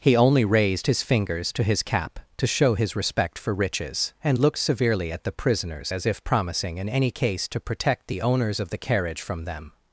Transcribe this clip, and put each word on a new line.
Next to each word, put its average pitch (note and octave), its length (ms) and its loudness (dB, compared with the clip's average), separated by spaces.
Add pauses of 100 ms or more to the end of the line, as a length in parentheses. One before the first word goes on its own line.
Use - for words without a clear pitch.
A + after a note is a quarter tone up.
He C3 140 6
only B2+ 280 6
raised G2+ 440 2
his B2+ 160 0
fingers F#2 500 0
to - 80 -2
his G#2 220 2
cap - 360 -4 (180)
to C3 100 0
show C3 260 2
his G2+ 220 0
respect F#2+ 420 -2
for - 160 -4
riches, F2+ 720 -4
and C3+ 160 2
looked C#3+ 180 2
severely A2 540 0
at D#2 140 -10
the G#2 60 -2
prisoners F2 640 -4
as F#2 160 -4
if G#2 160 -2
promising F2 540 -2
in F#2+ 100 -6
any B2+ 240 0
case G2+ 380 -2
to A#2+ 100 -6
protect - 480 -4
the F2+ 140 -4
owners A#2 400 0
of F2+ 80 -4
the G#2 80 -4
carriage F2 440 -2
from E2+ 220 -6
them. D#2 300 -10 (200)